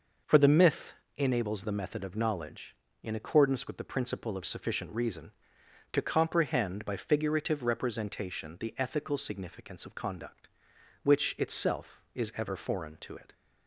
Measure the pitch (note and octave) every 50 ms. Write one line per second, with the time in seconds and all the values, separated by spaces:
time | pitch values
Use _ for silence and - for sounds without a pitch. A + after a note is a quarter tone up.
0 | _ _ _ _ _ - - D3 C#3 C#3 D3 D#3+ F#3 D#3+ - - - - - _
1 | _ _ _ - C#3 C3 B2 A#2+ A2+ G#2 G#2+ G2 G2 G#2 G2+ G#2 F#2+ - - G#2+
2 | F#2 F#2+ F2+ G#2+ A2+ A2+ G#2 F2 D#2 C#2+ A1 - - - _ _ _ _ _ _
3 | - A2+ A2 G#2+ - - - D#3 C#3+ C3+ C3+ B2 - - G#2 - - - - C3+
4 | B2 - - - - A#2+ G2 F#2+ - - - - - A#2 G#2+ - G2 - - A#2
5 | A#2+ A2+ F#2 E2 D2 - _ _ _ _ _ _ _ _ - - _ _ - C#3
6 | - - - D#3+ E3 E3 - E3+ D#3 - D#3 C3 G#2 F#2 F#2 G#2 - - G2+ G2
7 | - - D3 D3 D3+ D3+ D3+ D#3 - - D#3 C#3 C3 A#2+ A#2 - - A#2+ G#2+ A#2
8 | G#2+ G#2 - - G2+ F#2 - - - D#2+ E2 F#2+ - A2+ - - C3 - - D3+
9 | D3 - D3 C3+ - - G#2 F#2+ F#2 F2 - - - - F#2+ - - - _ -
10 | - G2+ F#2 E2 D#2 - _ _ - _ _ _ _ _ _ _ - - _ _
11 | _ C#3 C#3+ C#3 - - - - C3 - - - - F3 G2 D2 - - - _
12 | _ _ _ B2 A#2 G#2+ - - A2 - G2 - - - A2 F#2 E2 D#2 D#2 -
13 | - - D#2+ - - - - _ _ _ _ _ _